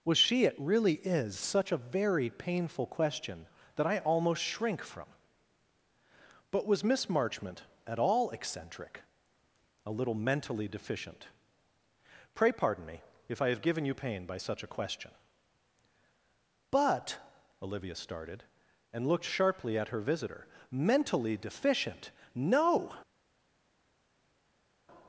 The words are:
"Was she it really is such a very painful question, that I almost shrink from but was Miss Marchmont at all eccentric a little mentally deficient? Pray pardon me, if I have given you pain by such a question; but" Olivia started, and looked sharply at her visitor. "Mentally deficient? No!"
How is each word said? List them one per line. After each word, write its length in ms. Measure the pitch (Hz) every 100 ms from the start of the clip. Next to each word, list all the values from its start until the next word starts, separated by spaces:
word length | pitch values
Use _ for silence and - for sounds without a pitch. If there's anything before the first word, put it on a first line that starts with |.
"Was 140 | 160 160
she 280 | - 247
it 100 | 185 -
really 380 | 143 220 214
is 420 | 156 185 170 107 98
such 340 | - 202 190
a 60 | 156
very 520 | 123 185 208 175 120
painful 580 | - - 175 170 - 120
question, 600 | - 151 - - 87 80 - -
that 120 | - 156
I 120 | 202
almost 440 | 151 165 170 165
shrink 380 | - - 226 185
from 260 | - - 76 - _ _ _ _ _ _ _ _ _ - - - _
but 160 | 202 208
was 160 | 190
Miss 260 | 214 262 -
Marchmont 540 | 165 113 - 95 73 - _ -
at 100 | 113
all 320 | 139 233 233
eccentric 720 | - - 90 82 - - - - _ _ _ _ _ _ _
a 60 | 107
little 220 | 107 123
mentally 540 | 110 113 143 - 113 104
deficient? 600 | 101 - 104 - - - _ _ _ _ _ _ _ _ - -
Pray 160 | - 226
pardon 340 | - 127 101
me, 160 | 82 82 - _ -
if 120 | 117
I 60 | 127
have 140 | 117
given 240 | 160 165
you 80 | 143
pain 320 | 127 131 101
by 120 | 90 95
such 280 | - 104
a 40 | -
question; 440 | - 101 - - - _ _ _ _ _ _ _ _ _ _ _ _ _ _ _
but" 480 | 269 285 131 - - - - _ _
Olivia 320 | 95 101 92
started, 520 | 82 - 85 80 101 - _ _ _ _
and 140 | 117 131
looked 200 | 170 -
sharply 520 | - 190 185 120 110
at 120 | 107
her 100 | 113
visitor. 480 | 107 160 117 - - - -
"Mentally 680 | 131 165 277 - 160 113 107
deficient? 720 | 104 - 277 254 - 87 - - -
No!" 640 | 123 147 262 339 330 - - - _ _ _ _ _ _ _ _ _ _ _ _ _ _ _ _ _ _ 160